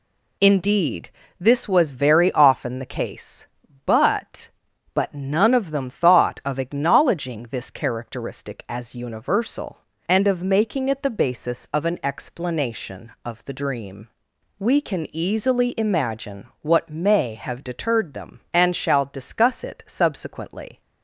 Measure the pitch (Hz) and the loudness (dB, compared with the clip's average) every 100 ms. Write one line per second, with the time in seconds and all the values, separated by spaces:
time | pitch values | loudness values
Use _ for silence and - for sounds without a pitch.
0 | _ _ _ _ 202 196 208 208 156 90 | _ _ _ _ 4 4 2 0 0 -4
1 | - _ - _ 185 247 - 185 156 123 | -12 _ -20 _ 4 4 4 2 2 2
2 | 143 160 175 - 143 127 123 127 131 - | 4 6 4 6 6 6 -4 -6 -8 -4
3 | 117 - - - - _ _ _ - 240 | -4 -4 -8 -8 -14 _ _ _ 0 4
4 | 240 110 - - - _ _ _ _ - | 4 0 -4 -6 -6 _ _ _ _ -4
5 | 135 143 139 151 214 247 180 147 127 - | -2 -6 -2 2 4 2 0 -4 -4 2
6 | 170 180 101 - 139 131 131 139 156 220 | 6 6 4 -2 -4 -4 -4 0 4 4
7 | 311 175 127 110 120 127 123 - 143 117 | 4 0 -4 -8 -6 -6 -6 -4 -4 -4
8 | 117 127 113 - - 104 - 123 120 120 | -6 -6 -6 -6 -8 -10 -8 -8 -6 -8
9 | 120 113 113 196 226 - 67 - _ _ | -8 -8 -2 -2 -2 -6 -8 -12 _ _
10 | - 185 202 180 185 196 226 269 262 269 | 0 2 2 0 2 2 2 -2 -2 -2
11 | 269 214 139 123 123 123 - 151 160 170 | -2 0 0 0 -4 -6 -4 -2 -2 -2
12 | 143 - - - 175 160 127 113 - 92 | -4 -6 -10 -6 -4 -2 -2 -4 -10 -10
13 | 110 - 123 113 - 135 139 123 101 98 | -14 -10 -10 -10 -10 -6 -4 -4 -8 -12
14 | 107 _ _ _ _ _ 202 285 - 185 | -16 _ _ _ _ _ 0 0 0 -4
15 | 160 165 180 214 262 247 247 - 220 180 | -4 -2 -2 0 0 2 0 0 0 0
16 | 123 110 - 101 - _ 151 165 - 151 | 0 -4 -10 -12 -14 _ 2 2 2 -2
17 | 190 208 123 110 139 123 - - - 226 | 2 2 0 -6 -8 -8 -8 -6 -2 -2
18 | 170 117 87 - _ 175 180 165 - 143 | -2 -10 -12 -16 _ 0 2 0 2 2
19 | 139 139 - - 240 - 104 - - - | 0 -6 -8 0 0 0 -10 -12 -12 0
20 | 170 143 - - - 92 - - _ _ | 0 0 -8 -8 -10 -10 -14 -16 _ _